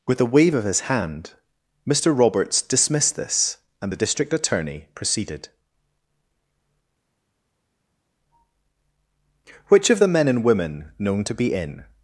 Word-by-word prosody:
With 125 0 -1
a 125 - +3
wave 150 +8 +4
of 115 - -1
his 95 -3 0
hand, 100 - -5 0.5
Mister 145 +3 +1
Roberts 120 -4 +2
dismissed 150 +3 +2
this, - - -1 0.2
and 100 -1 -7
the 95 - -7
District 145 +8 -2
Attorney 80 - -3
proceeded. - - -5 4.2
"'Which 400 -9 +5
of 225 -3 +3
the 205 -2 +4
men 160 -4 +2
and 125 -3 0
women 80 -10 -1
known 100 0 -3
to 115 +4 -6
be 120 +1 -2
in 85 -7 -8
120 Hz, 125 wpm, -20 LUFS, 95-150 Hz, 4.2 s, Which